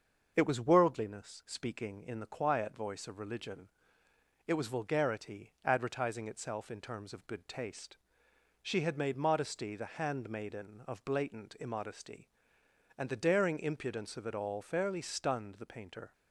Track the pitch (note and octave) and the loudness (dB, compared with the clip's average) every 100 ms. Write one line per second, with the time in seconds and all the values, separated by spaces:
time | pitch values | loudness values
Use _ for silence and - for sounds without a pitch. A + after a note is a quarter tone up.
0 | _ _ _ - D3+ B2 A#2 F3 E3+ B2 | _ _ _ 2 4 2 8 10 10 4
1 | G#2 G2+ - - - - A#2+ A2 A2 G2 | -4 -4 -12 -18 -12 -4 -4 -4 -6 -6
2 | - A2+ G#2+ - D3 C3+ G#2+ - G#2+ G2 | -6 -6 -6 0 2 4 0 -4 -4 -4
3 | - G2 G#2 A2+ - G2 F#2+ _ _ _ | -8 -8 -6 -4 -6 -10 -14 _ _ _
4 | _ _ _ _ - D#3+ A2+ B2+ G#2+ D3+ | _ _ _ _ -2 0 0 -2 2 4
5 | C#3+ G#2+ - G2+ G2+ _ - B2+ A#2+ - | 4 2 -6 -12 -14 _ 2 2 2 0
6 | A#2+ A2+ G#2+ - - G#2+ - A2 - A2 | -2 -2 -8 -8 -6 -6 -6 -10 -6 -8
7 | G2+ F#2 - G#2 - - A2+ - - - | -8 -12 -8 -10 -8 -8 -6 -8 -16 -18
8 | _ _ _ _ _ _ - G3 D#3 C#3+ | _ _ _ _ _ _ 0 2 2 2
9 | C#3 C3 D#3 D#3 C#3+ - G#2+ G#2 G#2+ - | 0 4 4 4 2 -4 -4 -4 -6 -2
10 | D3+ C#3 A2 A2 G#2 G#2 G2+ G#2 - A#2 | -2 -2 -2 -4 -4 -6 -10 -14 -10 -8
11 | - C#3 C#3+ A2+ G2 - B2 A2 G#2 - | 0 0 0 -4 -12 -8 -4 -4 -4 -8
12 | - - - _ _ _ _ _ _ - | -14 -14 -16 _ _ _ _ _ _ -6
13 | C3 B2 E3 G3 F#3 D#3 D3+ D3+ C3 A2 | -4 2 6 6 6 2 -2 -2 -2 -4
14 | G#2 - A2 G#2 G#2 G2+ - E3 G3 F#3 | -6 -6 -4 -2 -2 -4 -2 0 0 -2
15 | - - D3 B2 G#2 G2 A2 A#2 F#2+ - | -4 0 0 0 -2 -12 -12 -12 -10 -12
16 | F#2+ _ _ | -14 _ _